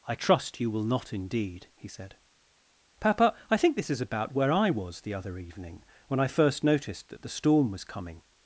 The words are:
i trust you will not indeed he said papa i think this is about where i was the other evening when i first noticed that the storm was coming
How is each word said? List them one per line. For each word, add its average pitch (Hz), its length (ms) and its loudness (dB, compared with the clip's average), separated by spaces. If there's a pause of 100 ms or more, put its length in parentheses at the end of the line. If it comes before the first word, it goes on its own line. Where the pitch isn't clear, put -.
i 117 80 -2
trust - 440 2
you 120 100 0
will 107 140 -2
not 120 300 -2
indeed 95 640 -6
he - 120 -16
said 95 280 -16 (840)
papa 214 360 4 (140)
i 220 80 4
think 330 180 4
this - 140 -4
is 127 120 -2
about 113 320 -4
where 135 180 2
i 196 180 4
was 95 320 -4
the 104 120 -6
other 95 240 -6
evening 87 460 -12 (240)
when 131 120 0
i 135 80 2
first 147 360 2
noticed - 460 0
that - 120 -16
the - 80 -12
storm 151 420 2
was 95 120 -10
coming 85 400 -12 (220)